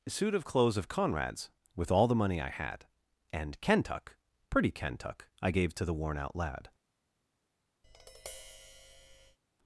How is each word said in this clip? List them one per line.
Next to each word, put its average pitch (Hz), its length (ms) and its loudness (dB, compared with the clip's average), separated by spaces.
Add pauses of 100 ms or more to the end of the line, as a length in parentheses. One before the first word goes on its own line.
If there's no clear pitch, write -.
suit 208 240 0
of 185 100 0
clothes 120 340 4
of 98 100 -2
Conrad's, 78 600 -2 (260)
with 85 160 -2
all 98 160 8
the 120 80 4
money 98 260 2
I 67 80 -4
had, - 360 -8 (460)
And 76 300 -6
Kentuck, - 560 0 (320)
pretty 196 220 2
Kentuck, - 580 -8 (120)
I 95 100 2
gave 90 260 0
to - 100 -4
the 85 80 -2
worn 76 240 -2
out 71 180 -6
lad. 78 340 -6 (3000)